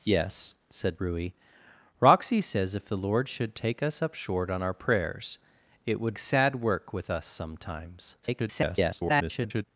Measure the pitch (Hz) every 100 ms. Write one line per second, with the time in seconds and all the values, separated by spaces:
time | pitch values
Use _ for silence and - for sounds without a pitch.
0 | 107 92 90 - - - _ - 95 82
1 | 90 85 87 - _ - - - _ _
2 | 127 180 - 220 - 104 95 101 - 98
3 | 98 110 131 - 113 - 113 120 147 -
4 | 160 - - 92 90 92 92 95 - 107
5 | 82 98 - - _ _ _ _ - 107
6 | 113 101 - 135 135 135 117 90 - 95
7 | - 85 - - 80 80 - 80 85 87
8 | - - - 123 113 - 151 90 82 -
9 | 85 78 - - 113 110 101